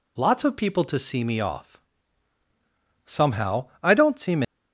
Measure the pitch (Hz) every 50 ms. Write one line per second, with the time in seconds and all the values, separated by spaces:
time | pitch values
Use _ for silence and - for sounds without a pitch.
0 | _ _ _ - 127 190 247 240 - 285 - - 214 196 190 185 165 - - 131
1 | - - - 127 117 117 113 110 104 92 73 65 - _ - _ _ _ _ _
2 | _ _ _ _ _ _ _ _ _ _ _ _ _ _ _ _ _ _ _ _
3 | _ - - - 151 143 110 101 107 95 98 123 135 _ _ _ - 170 208 214
4 | 302 302 262 - - - 175 156 - _ _ _ _ _